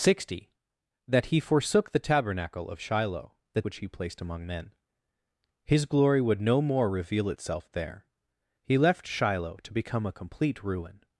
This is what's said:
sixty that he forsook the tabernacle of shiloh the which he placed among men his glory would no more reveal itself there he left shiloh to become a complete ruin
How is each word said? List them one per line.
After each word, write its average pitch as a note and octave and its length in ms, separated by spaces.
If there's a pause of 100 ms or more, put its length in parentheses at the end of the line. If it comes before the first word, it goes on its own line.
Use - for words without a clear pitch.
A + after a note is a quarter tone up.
sixty - 460 (580)
that B2 200
he E3 120
forsook D#3 520
the D3+ 80
tabernacle F#2+ 720
of E2+ 80
shiloh G#2+ 580 (160)
the A2+ 100
which G2+ 140
he G2 100
placed - 340
among E2+ 240
men F2 280 (880)
his D3 220
glory C#3 360
would G#2+ 180
no A#2 220
more C3+ 260
reveal G2 420
itself - 420
there E2+ 340 (560)
he C3 160
left E3 300
shiloh F2+ 560
to - 100
become A2+ 320
a F#2+ 60
complete - 500
ruin F#2 420 (160)